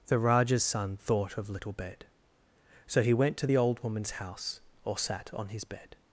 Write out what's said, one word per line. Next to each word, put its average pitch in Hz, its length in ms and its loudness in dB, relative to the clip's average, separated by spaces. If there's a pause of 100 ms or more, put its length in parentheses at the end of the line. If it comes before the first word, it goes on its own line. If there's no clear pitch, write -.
The 127 120 4
Raja's 120 440 4
son 98 340 -2
thought 101 400 0
of 104 120 -6
little 98 240 -8
bed; - 320 -10 (800)
so - 160 2
he 117 120 4
went 131 240 2
to 139 100 -2
the 135 120 4
old 123 260 2
woman's 107 280 -4
house - 500 -10 (220)
or 104 140 -4
sat - 360 -6
on 101 160 -6
his 107 160 -10
bed. - 320 -16 (160)